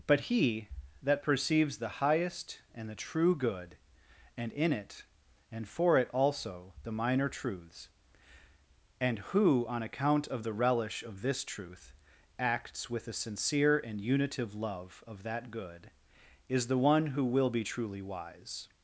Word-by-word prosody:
But 145 Hz, -1 st, +6 dB
he, 120 Hz, -, +1 dB, 0.4 s
that 145 Hz, +1 st, +2 dB
perceives 145 Hz, +1 st, +3 dB
the 115 Hz, -3 st, -6 dB
highest 170 Hz, +5 st, +1 dB
and 110 Hz, -2 st, -9 dB
the 110 Hz, -, -9 dB
true 170 Hz, +8 st, +2 dB
good, 100 Hz, -, -3 dB, 0.6 s
and 115 Hz, -1 st, -5 dB
in 155 Hz, +3 st, +2 dB
it 105 Hz, -8 st, -5 dB, 0.5 s
and 110 Hz, -1 st, -7 dB
for 170 Hz, +9 st, +4 dB
it 125 Hz, -, +4 dB
also 125 Hz, -9 st, 0 dB
the 115 Hz, -, -7 dB
minor 125 Hz, +5 st, +2 dB
truths, 90 Hz, -12 st, -8 dB, 1.1 s
and 125 Hz, -4 st, +1 dB
who, 135 Hz, -, +4 dB
on 120 Hz, -1 st, -3 dB
account 145 Hz, +6 st, +1 dB
of 125 Hz, -4 st, -4 dB
the 115 Hz, -1 st, -3 dB
relish 120 Hz, -1 st, +1 dB
of 100 Hz, -5 st, -12 dB
this 130 Hz, +2 st, 0 dB
truth, 90 Hz, -6 st, -11 dB, 0.5 s
acts 120 Hz, +1 st, -1 dB
with 115 Hz, -2 st, -4 dB
a 115 Hz, -, -8 dB
sincere 145 Hz, +8 st, +3 dB
and 110 Hz, -7 st, -6 dB
unitive 130 Hz, -1 st, 0 dB
love 95 Hz, -5 st, -7 dB
of 110 Hz, -4 st, -14 dB
that 115 Hz, +2 st, -6 dB
good, 90 Hz, -6 st, -11 dB, 0.6 s
is 130 Hz, -2 st, +1 dB
the 130 Hz, +1 st, +2 dB
one 150 Hz, +4 st, +5 dB
who 140 Hz, -1 st, 0 dB
will 130 Hz, +1 st, +3 dB
be 115 Hz, -2 st, -1 dB
truly 105 Hz, -2 st, -5 dB
wise. 95 Hz, -1 st, -9 dB
120 Hz, 155 wpm, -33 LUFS, 110-140 Hz, 1.1 s, But